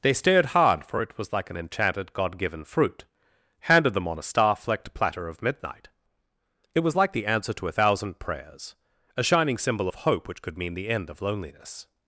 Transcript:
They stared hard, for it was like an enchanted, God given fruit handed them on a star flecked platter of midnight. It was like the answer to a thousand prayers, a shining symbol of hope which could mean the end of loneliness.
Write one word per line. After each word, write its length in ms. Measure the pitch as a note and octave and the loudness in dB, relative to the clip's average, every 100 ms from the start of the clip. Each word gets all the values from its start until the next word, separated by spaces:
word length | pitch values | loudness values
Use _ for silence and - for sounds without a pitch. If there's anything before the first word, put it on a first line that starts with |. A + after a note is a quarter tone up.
They 120 | C3+ | 2
stared 340 | C3 F#3 F#3 C#3+ | 2 4 4 4
hard, 360 | F3 D3 - | 4 4 2
for 160 | - - | -2 -6
it 160 | A2+ - | -4 -8
was 160 | G#2 | -4
like 160 | G2+ - | -4 -4
an 80 | F2 | -8
enchanted, 560 | E2 - G2+ G2 F#2 | -8 -2 0 -2 -8
God 240 | - F#2 F2+ | -2 -4 -2
given 260 | F2+ D#2 | -6 -6
fruit 420 | D#2 - C3+ - - _ _ _ _ _ | -4 0 0 -2 -20 _ _ _ _ _
handed 280 | - E3 C#3 | 4 4 4
them 140 | G2 F2 | 0 -2
on 100 | D#2 | -6
a 60 | |
star 320 | - - G#2+ | -2 2 4
flecked 360 | G#2 - A2 - | 2 -2 -4 -6
platter 320 | - G2 - E2+ | -2 -2 -2 -10
of 160 | E2 | -4
midnight. 440 | A2+ C#3 - - - _ _ _ _ _ _ _ _ | -4 -4 -12 -12 -20 _ _ _ _ _ _ _ _
It 60 | D#3+ | 0
was 160 | E3 | 2
like 180 | D#3 F#3+ | 2 0
the 140 | C3+ G#2 | 0 0
answer 260 | A2 A2 | 0 0
to 140 | G#2+ F2 | -6 -4
a 40 | |
thousand 460 | F#2 G#2+ G2+ G#2 - | 2 4 4 -2 -8
prayers, 560 | - D2 D2 - - _ _ _ _ | -8 -8 -10 -18 -20 _ _ _ _
a 60 | - | -4
shining 380 | B2 E3+ D#3 A#2 | 2 4 4 0
symbol 280 | - A2 | -2 0
of 220 | F#2 - - | -2 -2 0
hope 220 | G2 - | 0 -2
which 140 | F2+ | -10
could 140 | - E2+ | -10 -8
mean 180 | F2 | -8
the 140 | E2+ G2+ | -6 -4
end 220 | A#2 D#2 | -4 -6
of 100 | - | -6
loneliness. 680 | G2 G#2 D#2 - - - - _ | -4 -4 -8 -14 -18 -18 -20 _